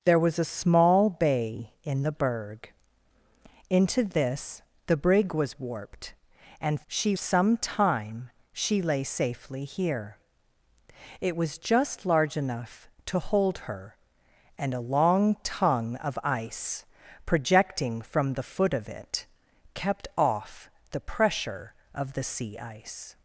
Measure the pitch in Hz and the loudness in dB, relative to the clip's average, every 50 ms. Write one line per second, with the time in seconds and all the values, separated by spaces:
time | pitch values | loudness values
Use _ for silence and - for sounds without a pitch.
0 | _ 175 170 165 165 170 160 - 165 - - - - 175 170 170 170 175 180 190 | _ 6 6 6 4 2 2 0 -2 -4 -4 -2 2 4 6 6 8 8 6 6
1 | 208 214 175 - 170 151 135 123 113 110 113 123 117 - _ _ _ 151 139 135 | 4 2 2 2 2 2 2 2 0 -2 -6 -8 -12 -14 _ _ _ -4 -2 0
2 | 139 151 147 - 143 127 120 113 107 104 107 107 - - _ _ _ _ _ _ | -2 -2 -2 0 0 0 0 -2 -6 -8 -12 -14 -16 -20 _ _ _ _ _ _
3 | _ _ _ _ _ _ _ _ _ - _ - _ _ 185 185 190 180 - 254 | _ _ _ _ _ _ _ _ _ -20 _ -20 _ _ 4 4 4 4 2 0
4 | 233 190 - 160 139 123 131 - - - - - _ _ _ _ _ - 170 143 | -2 0 0 0 0 0 -2 -4 -8 -14 -16 -18 _ _ _ _ _ -2 -2 2
5 | - 180 190 202 214 180 - 156 147 123 - - 135 120 120 104 101 - - - | 4 4 4 4 2 0 -2 -2 -2 -2 -4 -10 -8 -8 -8 -8 -10 -14 -16 -18
6 | - - - _ _ _ _ _ - - - - - 151 151 143 - _ - - | -18 -18 -18 _ _ _ _ _ -20 -20 -14 -6 -4 -2 -2 -2 -6 _ -8 -4
7 | - 214 196 180 - - 196 180 185 214 233 220 - - - - 208 185 143 113 | -2 -2 -2 -2 -2 2 2 4 4 4 2 2 -2 -6 0 0 2 2 2 0
8 | 104 107 113 113 123 120 _ _ _ _ _ - - - 214 196 170 165 147 135 | -4 -6 -10 -10 -12 -14 _ _ _ _ _ -8 -2 0 0 0 2 0 0 -2
9 | 135 - - - 156 120 117 - - - 131 135 139 139 - - 185 170 143 117 | -2 -6 -4 -2 -2 -2 -2 -8 -10 -10 -8 -8 -8 -8 -4 -2 -2 0 -2 -2
10 | 104 104 101 _ _ _ _ _ _ _ _ _ _ _ _ _ _ - - - | -6 -8 -14 _ _ _ _ _ _ _ _ _ _ _ _ _ _ -20 -20 -20
11 | - - - - - 185 165 165 165 151 - - - - 226 240 285 - - - | -20 -20 -12 -6 -4 -4 -2 -2 -2 -2 -4 -10 0 2 2 2 2 0 -6 -6
12 | - 185 170 160 156 147 - 151 139 131 120 117 120 - - - - - _ - | 0 2 4 4 4 2 0 -4 -2 -2 -4 -6 -8 -12 -16 -20 -20 -20 _ -16
13 | _ - - 180 - - 208 202 196 190 185 - - - 104 95 95 104 _ _ | _ -4 -2 -2 0 2 2 2 2 2 -2 -4 -8 -10 -10 -10 -10 -18 _ _
14 | _ _ _ _ _ _ _ _ _ _ _ - 139 135 127 123 120 120 135 143 | _ _ _ _ _ _ _ _ _ _ _ -6 -4 -4 -4 -4 -4 -2 2 4
15 | 156 170 180 196 208 214 208 - _ - - - - 170 131 120 113 113 120 131 | 4 6 6 4 4 2 2 0 _ -12 -2 2 2 4 4 2 0 -4 -6 -4
16 | - 147 127 - - 147 135 117 113 113 - - - - - - - _ _ _ | -6 -6 -6 -4 -2 -2 -2 -2 -4 -8 -10 -12 -10 -10 -10 -10 -12 _ _ _
17 | - - - - - - 170 156 127 - 185 185 196 - - - 139 120 113 113 | -20 -20 -20 -16 -2 0 0 0 2 6 4 4 4 4 -4 -6 -4 -4 -4 -6
18 | - - - 160 139 139 127 135 127 - - - 190 185 147 120 104 - - 107 | -8 -2 0 0 0 0 -2 -4 -6 -8 -2 0 0 2 0 -2 -4 -8 -12 -14
19 | - _ - - - _ _ _ _ _ _ _ _ - _ - - 196 202 _ | -10 _ -8 -8 -8 _ _ _ _ _ _ _ _ -16 _ -6 -4 -4 -4 _
20 | - - _ - 156 131 110 104 98 - - - - - _ _ _ _ - 139 | -8 -8 _ 2 2 2 2 0 -6 -12 -18 -20 -20 -20 _ _ _ _ -8 -8
21 | _ - - - 220 208 - - - - 98 90 85 107 _ _ _ _ - 143 | _ -8 0 2 2 2 2 -2 -6 -6 -8 -10 -12 -16 _ _ _ _ -8 -8
22 | 139 135 131 - - - - - 127 107 104 - 120 117 110 107 - - - - | -8 -6 -4 -6 -6 -6 -6 -8 -8 -8 -8 -10 -12 -12 -14 -14 -16 -16 -16 -16
23 | - - - _ | -16 -18 -20 _